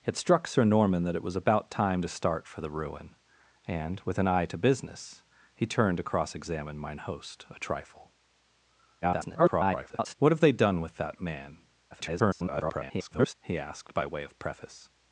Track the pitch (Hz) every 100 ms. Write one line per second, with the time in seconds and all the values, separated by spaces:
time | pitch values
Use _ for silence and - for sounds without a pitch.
0 | - - - 170 - - 110 107 104 90
1 | 87 87 92 92 117 107 - - 101 90
2 | 85 - 92 80 - - 76 78 76 76
3 | - _ _ _ _ _ - 85 80 95
4 | - 95 95 90 85 82 117 131 - -
5 | - - _ _ _ _ 113 - 107 87
6 | - 92 76 78 76 80 76 76 76 73
7 | - 71 - - - - - 71 - -
8 | - _ _ _ _ _ _ _ _ _
9 | 87 - - - 175 87 95 78 - -
10 | 110 - 143 160 160 127 107 90 82 -
11 | 78 - 90 73 69 76 _ _ _ -
12 | - 87 107 - - - - - 135 190
13 | - - - - - 85 73 - - -
14 | 71 76 71 _ 76 69 - - - _
15 | _